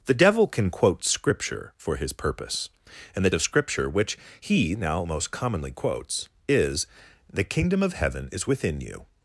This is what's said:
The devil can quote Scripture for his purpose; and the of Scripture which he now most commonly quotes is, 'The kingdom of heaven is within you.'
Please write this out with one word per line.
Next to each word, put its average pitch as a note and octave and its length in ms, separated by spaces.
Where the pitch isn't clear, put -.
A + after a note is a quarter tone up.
The C#3 80
devil G3+ 340
can G2+ 220
quote F2+ 340
Scripture - 720
for D#2+ 180
his C#2 180
purpose; - 560
and F#2+ 80
the F#2+ 100
of E2+ 80
Scripture - 480
which G2+ 300
he G#2 360
now F2 300
most D#2+ 260
commonly F2 400
quotes - 580
is, D2+ 380
'The - 160
kingdom F3+ 360
of F#3+ 120
heaven C2 400
is - 140
within F2+ 340
you.' G#1+ 240